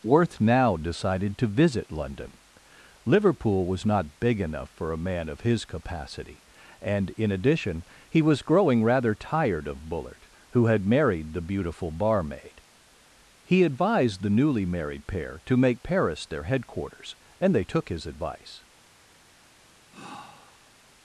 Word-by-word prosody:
Worth 150 +5 +4
now 120 -2 +5
decided 95 +5 -3
to 125 - +1
visit 150 +11 +2
London. 70 -4 -10 0.7
Liverpool 135 - +3
was 95 +2 -4
not 95 -9 0
big 120 -3 +1
enough 80 -5 -6
for 80 - -7
a 80 0 -6
man 85 -3 -4
of 70 - -11
his 115 -1 +1
capacity, - - -12 0.4
and, 100 -2 -2
in 110 -1 -1
addition, 95 - 0 0.3
he 160 - +4
was 150 -4 +4
growing 150 - +4
rather 120 -1 +3
tired 105 - -2
of 75 +2 -11
Bullard, 85 - -10 0.2
who 120 -2 +4
had 110 -4 +2
married 95 - +2
the 90 - -5
beautiful 85 -1 -5
barmaid. 85 -5 -2 0.8
He 180 +1 +5
advised 160 - +1
the 105 - 0
newly 120 -2 +3
married 75 -6 -6
pair - - -8
to 130 - +2
make 125 -2 +3
Paris - - -1
their - - -9
headquarters, 135 -3 -6 0.2
and 190 +1 +4
they - - +1
took 165 -2 -3
his 85 -5 -7
advice. - - -11
105 Hz, 140 wpm, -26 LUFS, 85-130 Hz, 0.8 s, now